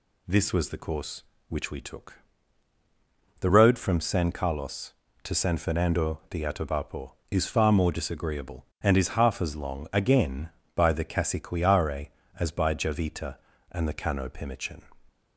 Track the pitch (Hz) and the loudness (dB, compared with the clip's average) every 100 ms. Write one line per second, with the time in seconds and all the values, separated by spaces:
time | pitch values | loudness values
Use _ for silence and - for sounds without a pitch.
0 | _ _ - 101 - 90 80 78 - 78 | _ _ 0 0 2 -2 -2 -6 -6 -6
1 | - - _ _ _ 76 - 69 - - | -6 -14 _ _ _ -6 -6 -10 -10 -14
2 | - - _ _ _ _ _ _ _ _ | -16 -20 _ _ _ _ _ _ _ _
3 | _ _ _ _ 92 101 113 123 - 87 | _ _ _ _ 6 8 8 6 0 0
4 | - 92 87 - 90 76 67 - - _ | 0 0 0 0 -2 -2 -6 -10 -16 _
5 | _ _ - 90 90 82 - 80 87 80 | _ _ -6 -2 0 0 0 0 2 2
6 | 80 78 _ 85 76 - 76 76 71 73 | 0 -4 _ -6 -4 -4 -4 -4 -4 -10
7 | 65 _ _ 98 - 117 107 101 90 82 | -12 _ _ -2 0 2 4 6 4 0
8 | - 80 82 73 67 64 _ _ 101 95 | -6 -6 -4 -6 -8 -14 _ _ 2 2
9 | 90 - 117 - 82 76 69 69 76 101 | 2 2 2 2 -6 -4 -8 -8 -4 -2
10 | 101 131 78 65 80 _ _ - 82 80 | 2 2 2 -4 -10 _ _ 2 2 2
11 | 80 - 80 87 - 85 87 98 78 71 | -2 -2 -2 -4 -4 0 4 4 2 -4
12 | 71 _ _ - 82 - 80 76 80 76 | -10 _ _ -4 -4 0 0 0 -4 -4
13 | 80 - 73 - _ _ _ 87 80 - | -6 -6 -10 -10 _ _ _ -4 -4 -2
14 | 85 69 65 - 73 65 - 76 - - | -4 -4 -6 -8 -10 -8 -12 -12 -18 -20
15 | - _ _ | -20 _ _